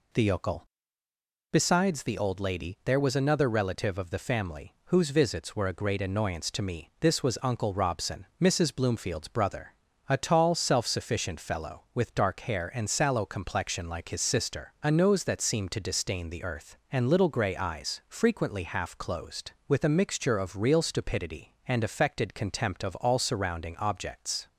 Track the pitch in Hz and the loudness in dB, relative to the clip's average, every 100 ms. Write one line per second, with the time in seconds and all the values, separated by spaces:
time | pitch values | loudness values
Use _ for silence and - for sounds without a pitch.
0 | _ - 104 90 - 82 _ _ _ _ | _ 2 2 2 -2 -4 _ _ _ _
1 | _ _ _ _ _ 165 - 175 196 147 | _ _ _ _ _ 2 4 4 4 0
2 | - 95 101 92 95 90 82 - - 135 | -4 0 0 0 -2 -2 -6 -6 0 2
3 | 139 135 139 151 135 110 95 90 110 95 | 2 2 2 4 4 2 0 0 -2 -2
4 | 90 95 - 120 92 78 - _ _ 180 | -4 -6 -2 -2 -2 -6 -14 _ _ 2
5 | 156 143 135 85 - - 95 87 101 98 | 4 4 4 0 -6 -2 -2 0 -2 0
6 | 95 101 107 82 - - 98 82 - _ | 0 0 0 -2 -6 -4 -4 -6 -12 _
7 | 160 - 135 - 127 117 113 92 90 85 | 2 2 0 0 -2 -2 -2 0 0 0
8 | - 78 - _ 180 - 156 - 127 117 | -6 -8 -14 _ 2 4 0 2 0 0
9 | 95 80 - - 98 - - _ _ _ | -2 -6 -4 0 0 0 -14 _ _ _
10 | - 135 - 165 165 170 - 139 - - | -2 -2 4 4 6 2 4 2 2 -4
11 | - 110 - 80 - 80 80 - _ - | -2 -2 -2 -6 -6 -6 -6 -12 _ -2
12 | - - 98 - - 95 87 123 107 - | -2 2 0 0 -4 -4 -4 -4 -4 0
13 | 147 123 101 107 90 101 92 - 85 85 | 2 2 -2 -6 -2 -2 -2 -6 -6 -8
14 | - 98 - 123 - 78 - _ 147 156 | -6 -4 0 0 -2 -8 -14 _ 2 4
15 | 190 196 - 98 - 117 95 110 92 - | 4 4 0 -2 0 -2 -2 -4 -4 -4
16 | - 92 82 82 92 - - - _ 135 | -2 -4 -6 -6 -6 -8 -12 -20 _ 0
17 | 120 180 185 131 101 90 92 78 - - | 4 4 4 2 0 0 -4 -4 -8 -10
18 | _ - 233 - 135 101 85 98 85 - | _ 2 2 2 -4 -4 -4 -4 -4 -8
19 | - 82 - - - _ _ 139 156 160 | -6 -6 -8 -12 -14 _ _ 2 4 2
20 | 196 - - 107 95 95 117 165 156 - | 2 0 0 0 0 0 4 4 2 -2
21 | - 107 85 80 - _ - 123 107 - | -2 -4 -4 -10 -14 _ -2 0 0 0
22 | 147 - 107 - 101 - 110 90 101 - | 0 0 -4 -2 -6 -2 -4 -2 -6 -2
23 | 120 127 - 104 95 85 82 82 107 98 | 0 2 0 -2 -2 -4 -8 -4 -2 -2
24 | 76 - - - - | -8 -10 -8 -8 -8